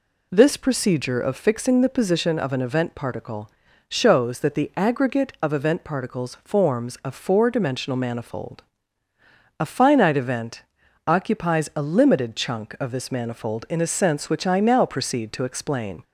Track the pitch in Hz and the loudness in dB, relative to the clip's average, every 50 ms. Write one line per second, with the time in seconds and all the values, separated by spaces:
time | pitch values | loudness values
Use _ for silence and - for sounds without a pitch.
0 | _ _ _ _ _ _ 180 180 262 285 - - - 269 240 - - 214 175 135 | _ _ _ _ _ _ 6 6 6 6 6 0 -2 -2 -2 0 2 2 2 2
1 | - - 123 123 - 131 127 - - - 226 - - 262 254 254 254 254 - 262 | 0 -4 -4 -2 -2 -4 -4 0 0 0 0 2 0 2 4 4 4 2 2 0
2 | 226 180 170 160 - 175 160 160 - 135 135 127 131 123 123 156 165 - _ - | 0 2 0 0 2 0 0 0 -2 -4 -2 -4 -4 -2 0 -2 -2 -2 _ -8
3 | 139 131 113 113 _ - 110 107 107 _ _ _ _ _ _ _ _ _ - - | -8 -6 -6 -8 _ -10 -10 -10 -10 _ _ _ _ _ _ _ _ _ -6 2
4 | - 226 180 135 120 120 123 - - 143 - 160 147 - _ 170 185 226 247 - | 6 6 6 6 4 0 -4 -2 -2 -2 0 -2 -4 -4 _ -2 0 0 0 0
5 | 277 247 - 277 269 - - _ - 147 151 143 131 156 165 180 _ - 151 135 | -2 0 0 -2 -2 -2 -4 _ -4 -2 -2 0 0 0 -2 -2 _ -6 -6 -6
6 | 123 123 - 127 127 123 - _ _ - - 208 190 151 127 120 117 123 - - | -6 -6 -6 -8 -8 -8 -10 _ _ 0 2 2 4 2 2 -2 -4 -8 -10 -8
7 | - 139 - - - - 190 208 226 240 233 247 185 - - - - - 127 127 | -10 -10 -10 -8 -2 0 2 2 2 2 2 0 0 0 -2 -4 -4 -4 -2 -2
8 | 127 123 120 120 117 - - 98 - - - - _ _ _ _ _ _ _ _ | -2 -2 -4 -6 -8 -8 -10 -10 -10 -12 -16 -20 _ _ _ _ _ _ _ _
9 | _ _ _ _ _ _ _ _ _ _ _ _ 160 - - - 254 277 294 269 | _ _ _ _ _ _ _ _ _ _ _ _ -8 -8 2 4 6 6 6 6
10 | 202 165 143 143 120 127 127 117 113 113 - - _ _ _ _ _ _ _ _ | 4 4 2 0 0 -2 -4 -4 -6 -8 -12 -18 _ _ _ _ _ _ _ _
11 | _ - 160 190 - - 220 - 175 170 165 156 151 - _ 156 143 147 165 214 | _ 0 0 0 0 -2 -4 -2 0 0 0 0 -2 -2 _ -6 -4 0 2 4
12 | 285 285 190 135 123 113 110 - - - 123 110 107 - - - 139 123 120 131 | 6 6 4 4 0 -6 -6 -8 -6 -6 -6 -6 -8 -12 -8 -8 -8 -6 -6 -8
13 | - - 135 127 117 117 117 - - 113 107 113 - _ 175 165 165 160 - - | -6 -6 -6 -6 -4 -6 -8 -6 -6 -6 -6 -6 -6 _ -4 -4 -2 -4 0 0
14 | 208 175 147 147 - - 160 151 - 185 180 190 208 226 247 254 196 - - 139 | 2 2 0 0 -2 -4 -4 -2 0 0 0 2 2 2 4 2 2 0 -2 -6
15 | 123 - - 120 110 110 - - 127 127 - - - - 143 123 110 101 87 78 | -6 -4 -4 -6 -6 -8 -6 -6 -6 -6 -6 -8 -6 -4 -4 -4 -4 -6 -10 -12
16 | _ _ | _ _